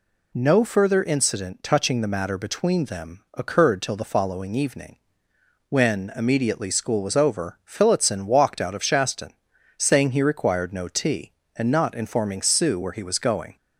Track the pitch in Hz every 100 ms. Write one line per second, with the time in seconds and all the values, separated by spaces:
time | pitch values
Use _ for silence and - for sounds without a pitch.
0 | _ _ _ 127 135 190 226 208 196 190
1 | - 147 - 104 92 - - 147 - 123
2 | 104 98 95 98 107 - 175 180 131 87
3 | 80 87 _ - - - 156 95 - 104
4 | 107 110 98 92 95 117 143 - 80 -
5 | _ _ _ _ _ _ _ 139 120 101
6 | 95 131 117 135 117 101 98 - - 107
7 | 98 135 147 101 85 - _ - 220 202
8 | - 98 98 131 135 - 90 98 - 143
9 | 131 - 76 _ _ _ _ _ - 143
10 | 139 139 139 147 113 90 90 95 87 -
11 | 160 98 - _ _ - 117 151 139 123
12 | 110 120 107 95 - - 170 92 92 110
13 | 92 - 127 101 80 - _